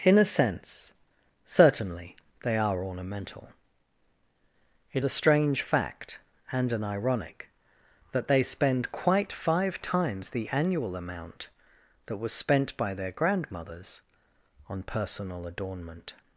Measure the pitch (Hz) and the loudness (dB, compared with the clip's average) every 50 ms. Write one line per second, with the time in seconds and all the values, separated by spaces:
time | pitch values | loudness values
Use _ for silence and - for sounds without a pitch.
0 | - 190 196 208 208 - - - 135 107 87 - - - - - - - _ _ | 8 8 8 8 6 6 4 4 4 2 2 -4 -8 -8 -8 -8 -8 -14 _ _
1 | _ _ _ _ _ _ _ _ _ - - - 175 143 - - 110 95 85 87 | _ _ _ _ _ _ _ _ _ 0 6 8 8 8 8 2 -6 -6 -6 -10
2 | 85 85 - - _ _ _ _ - 123 113 110 107 104 98 90 92 95 92 90 | -12 -16 -20 -20 _ _ _ _ -4 -2 0 2 2 0 0 0 -2 -4 -6 -6
3 | 92 92 101 101 95 - - - - - - _ _ _ _ _ _ _ _ _ | -8 -6 -8 -8 -8 -10 -12 -16 -18 -20 -20 _ _ _ _ _ _ _ _ _
4 | _ _ _ _ _ _ _ _ _ _ _ _ _ _ _ _ _ _ - 139 | _ _ _ _ _ _ _ _ _ _ _ _ _ _ _ _ _ _ -4 0
5 | 123 131 - - - 156 151 147 151 147 139 - - - - 135 87 - - _ | 0 0 0 4 4 4 6 6 4 2 0 -2 -2 0 0 0 0 -2 -8 _
6 | - - - - _ _ _ _ _ - - 131 127 123 120 107 107 104 101 101 | -14 -14 -14 -16 _ _ _ _ _ -4 -2 0 0 0 0 -2 -2 -2 -4 -2
7 | 104 127 127 113 82 - - _ - _ _ _ _ _ _ _ _ _ _ _ | 0 0 0 0 -4 -8 -14 _ -20 _ _ _ _ _ _ _ _ _ _ _
8 | _ _ - 127 120 - 143 135 123 - - - 147 135 131 127 120 - - - | _ _ -2 -2 2 4 4 4 4 2 0 2 2 2 2 0 -2 -6 -8 0
9 | - 175 185 202 196 - - - - 165 160 175 196 190 175 - - - - 180 | 2 2 2 2 0 -4 -10 -4 -2 0 0 0 0 -2 -4 -6 -6 -2 0 0
10 | 180 139 98 95 95 - - 120 110 - - 139 156 185 185 160 123 98 90 90 | 0 0 -2 -6 -8 -6 -4 -6 -4 -2 0 0 0 2 0 0 -2 -2 -4 -6
11 | 87 87 90 85 82 85 - _ - - _ _ _ _ _ _ _ _ _ _ | -6 -6 -8 -8 -10 -12 -12 _ -16 -16 _ _ _ _ _ _ _ _ _ _
12 | _ - 117 101 113 110 - - - - 143 139 135 - - - 113 101 98 95 | _ -8 -6 -4 -2 -2 -2 -2 2 2 2 2 2 -2 -4 -4 -4 -4 -2 -4
13 | 95 92 - - 160 180 202 190 156 - 98 85 80 - 85 87 95 - - - | -6 -6 -2 0 0 0 0 0 -2 -4 -8 -10 -8 -10 -12 -12 -12 -12 -14 -14
14 | _ _ _ _ _ _ _ _ _ _ _ - - - 101 95 92 - - 110 | _ _ _ _ _ _ _ _ _ _ _ -20 -10 -8 -8 -8 -6 -4 -2 -2
15 | 104 92 - - 101 92 90 90 87 87 85 - 98 95 95 90 85 82 82 85 | -2 -2 -4 -6 -6 -8 -8 -8 -8 -10 -8 -8 -8 -8 -8 -8 -10 -12 -12 -14
16 | - - - - _ _ _ | -18 -20 -20 -20 _ _ _